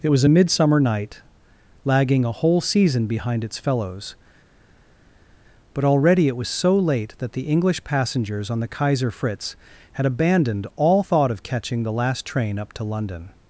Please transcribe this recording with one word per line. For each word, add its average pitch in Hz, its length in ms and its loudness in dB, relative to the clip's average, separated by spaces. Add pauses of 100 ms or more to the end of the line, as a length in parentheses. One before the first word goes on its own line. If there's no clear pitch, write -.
It 156 60 0
was 139 160 4
a 143 60 6
midsummer 156 520 4
night, 107 420 -2 (640)
lagging 135 400 2
a 117 80 -2
whole 165 300 0
season 139 460 2
behind 113 360 -4
its 113 140 -8
fellows. 98 580 -4 (1600)
But 139 120 -2
already 147 420 4
it 127 80 0
was 120 140 -6
so 185 260 2
late 143 440 0
that 123 140 -8
the 131 100 -6
English 170 420 0
passengers 110 640 -2
on 117 80 -2
the 117 80 -4
Kaiser 135 440 -2
Fritz - 440 -6 (380)
had 135 120 -4
abandoned 127 680 0
all 180 280 2
thought 151 300 0
of 104 120 -6
catching 120 400 -4
the 110 100 -2
last 120 320 -4
train 104 340 -4
up 104 160 -10
to 113 100 -8
London. 101 460 -6 (200)